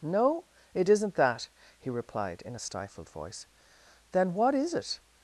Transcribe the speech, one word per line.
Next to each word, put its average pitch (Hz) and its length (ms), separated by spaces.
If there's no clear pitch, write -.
"No, 240 440
it 180 160
isn't 208 260
that," 127 340
he - 120
replied, 104 520
in 120 140
a 113 60
stifled 95 500
voice. - 380
"Then, 185 220
what 240 220
is 330 180
it?" - 260